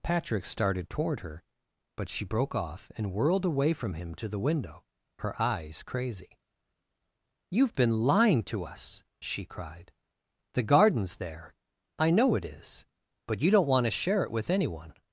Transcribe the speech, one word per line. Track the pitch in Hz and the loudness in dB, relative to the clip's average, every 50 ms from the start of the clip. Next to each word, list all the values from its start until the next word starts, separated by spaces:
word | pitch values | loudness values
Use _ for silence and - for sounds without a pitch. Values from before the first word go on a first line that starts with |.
| - | -2
Patrick | - 170 175 - - 117 98 - | 0 -2 -2 0 -2 -4 -4 -4
started | - - - 110 98 95 92 87 - | -6 -4 0 0 0 0 -2 -4 -4
toward | - - 160 175 151 120 | -4 -2 -2 -2 -2 -4
her, | 87 80 78 85 _ _ _ _ _ _ _ _ _ _ _ | -6 -10 -10 -12 _ _ _ _ _ _ _ _ _ _ _
but | - 101 - | -8 -4 -4
she | - - 104 | -4 -4 -4
broke | 90 - 110 135 - - | -2 0 -2 0 0 -2
off | 113 87 78 82 - - _ - | -4 -4 -4 -8 -12 -16 _ -6
and | - 107 98 90 | -4 -4 -2 0
whirled | 101 123 156 185 196 180 | 2 2 2 2 2 2
away | 180 147 135 139 160 165 | 0 2 2 2 2 0
from | - - 104 82 | 0 -2 -4 -4
him | 80 90 85 82 | -4 -6 -8 -8
to | - - | -6 -6
the | 104 101 101 | -4 -4 -2
window, | 101 139 165 151 107 80 76 - _ _ _ _ _ _ _ - | 0 0 0 0 -2 -4 -10 -16 _ _ _ _ _ _ _ -6
her | - 104 - - | -6 -6 -2 0
eyes | 113 123 113 87 78 76 76 - - | 0 0 0 -2 -6 -10 -12 -12 -10
crazy. | - - 123 127 127 110 92 - _ _ _ _ _ _ _ _ _ _ _ _ _ _ _ _ _ _ _ _ _ _ _ _ _ | -6 -6 -4 -4 -4 -6 -8 -12 _ _ _ _ _ _ _ _ _ _ _ _ _ _ _ _ _ _ _ _ _ _ _ _ _
"You've | 170 214 269 240 - | 0 0 0 2 2
been | - 123 117 113 110 113 | 2 2 2 2 2 2
lying | 131 160 202 233 226 165 113 - | 2 4 4 4 4 4 2 2
to | - - 101 | -2 -4 -4
us," | 87 - - - - - - - _ _ _ _ | -4 -6 -10 -12 -12 -12 -12 -14 _ _ _ _
she | - - - - 95 | -8 -6 -6 -6 -8
cried. | _ - - 87 78 82 87 92 - _ _ _ _ _ _ _ _ _ _ _ _ _ | _ -10 -10 -10 -10 -12 -16 -18 -20 _ _ _ _ _ _ _ _ _ _ _ _ _
"The | 127 113 | -2 2
garden's | 101 143 156 202 220 170 120 98 90 - | 6 6 8 8 6 4 2 -2 -2 -4
there. | - 95 85 80 82 80 - _ _ _ _ _ _ _ _ _ | -6 -8 -8 -8 -12 -16 -18 _ _ _ _ _ _ _ _ _
I | - 156 165 | 0 2 4
know | 165 190 262 269 135 | 4 4 4 4 2
it | 101 85 | 0 -2
is. | 78 76 78 - - - - - _ _ _ _ _ _ _ _ | -6 -10 -12 -14 -12 -12 -14 -14 _ _ _ _ _ _ _ _
But | - 110 98 | -4 -2 2
you | 127 180 | 4 4
don't | 208 202 160 | 6 6 6
want | 139 131 127 120 | 6 4 4 4
to | 113 | 2
share | - - - 175 208 202 127 | 0 0 0 0 2 0 0
it | - | 0
with | - 113 107 - | -2 -2 0 0
anyone." | 180 202 175 107 85 80 80 82 - _ _ _ | 0 2 0 0 -2 -6 -10 -16 -18 _ _ _